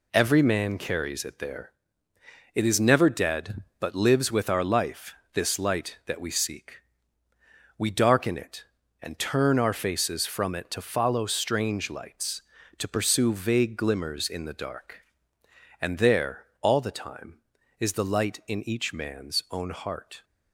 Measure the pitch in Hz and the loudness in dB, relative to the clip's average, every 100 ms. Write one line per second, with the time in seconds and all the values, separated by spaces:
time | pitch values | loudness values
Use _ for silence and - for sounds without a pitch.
0 | _ 110 117 151 139 107 104 98 - 87 | _ 2 6 6 6 4 0 -4 -4 -4
1 | 71 69 65 _ 71 65 - _ _ _ | -2 -6 -10 _ -10 -10 -16 _ _ _
2 | _ _ - - _ - 113 104 110 147 | _ _ -20 -20 _ 0 0 4 6 8
3 | 165 113 87 80 78 101 - _ 90 92 | 6 4 0 0 -6 -10 -12 _ -6 2
4 | 110 131 131 110 101 92 90 117 - - | 4 4 2 -2 0 0 2 0 0 -8
5 | - - _ - - - 98 92 - - | -18 -20 _ -4 -2 -2 -2 -2 -6 -14
6 | - 82 85 - - 78 - - _ _ | -8 -8 -4 -4 -4 -8 -18 -20 _ _
7 | _ _ _ _ _ _ _ - 110 98 | _ _ _ _ _ _ _ -6 -4 4
8 | 117 127 - 85 - - - _ _ _ | 6 6 4 -6 -10 -20 -20 _ _ _
9 | 80 78 - 139 139 131 117 101 101 87 | -14 -8 -2 2 4 4 2 0 -4 -2
10 | - 82 - - 98 87 - - - 123 | -4 -4 -6 -2 -4 -4 -8 -12 -4 0
11 | 120 123 107 - - 113 110 101 - 71 | 0 0 -2 -4 -2 0 0 -2 -6 -10
12 | - _ - - _ - - _ - 113 | -12 _ -8 -8 _ -20 -20 _ -4 -2
13 | - - 120 101 95 120 120 110 110 101 | 2 2 2 2 2 2 2 0 0 0
14 | 82 73 - 87 76 73 67 64 - - | -2 -6 -6 -6 -8 -10 -12 -12 -16 -20
15 | _ _ _ _ _ _ - _ 87 87 | _ _ _ _ _ _ -20 _ -6 4
16 | 120 101 69 67 _ _ 104 139 117 - | 4 4 0 -8 _ _ 2 2 0 -8
17 | - 69 - - _ _ _ _ 110 - | -14 -14 -18 -20 _ _ _ _ -2 -2
18 | 98 104 107 - - 101 110 117 - 80 | 0 0 0 -4 -8 -6 -4 -4 -4 -6
19 | 73 69 69 - - 92 90 90 101 85 | -10 -10 -6 -6 -4 -6 -6 -6 -8 -8
20 | - - _ _ _ | -10 -20 _ _ _